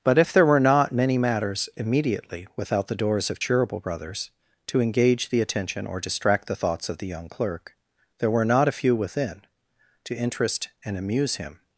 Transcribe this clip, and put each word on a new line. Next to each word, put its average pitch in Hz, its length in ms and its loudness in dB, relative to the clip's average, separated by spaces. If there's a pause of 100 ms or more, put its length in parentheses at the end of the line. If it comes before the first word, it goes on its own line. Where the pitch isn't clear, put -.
But 131 140 6
if 165 160 4
there 180 120 8
were 147 140 6
not 135 320 4
many 131 260 2
matters 107 600 -2
immediately 110 760 -2
without 101 320 -2
the 110 80 -4
doors 104 340 -2
of 98 100 -6
Cheeryble 120 440 -2
Brothers, 82 500 -8 (360)
to 135 140 0
engage 120 480 2
the 120 120 0
attention 101 460 -4
or 92 120 -6
distract - 480 0
the 98 80 -4
thoughts 85 340 -4
of 85 100 -8
the 98 80 -8
young 85 200 -10
clerk, - 480 -8 (440)
there 110 120 0
were 113 140 2
not 127 240 4
a - 40 -2
few 123 220 2
within, 110 460 -6 (640)
to 123 100 -8
interest 120 540 -4 (160)
and 101 120 -6
amuse 113 380 -2
him. 78 240 -12 (180)